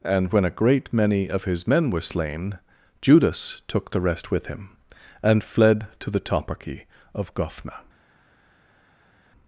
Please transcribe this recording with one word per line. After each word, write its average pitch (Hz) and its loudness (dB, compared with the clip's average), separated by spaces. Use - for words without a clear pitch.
And 92 0
when 101 2
a 87 0
great 127 0
many 104 2
of 95 -4
his 87 -2
men 143 2
were 85 -2
slain, 85 -4
Judas 139 4
took - -4
the 95 -2
rest 87 -2
with 90 -2
him, 95 -14
and 110 4
fled 107 4
to - -8
the 101 0
toparchy - -6
of 101 -6
Gophna. - -8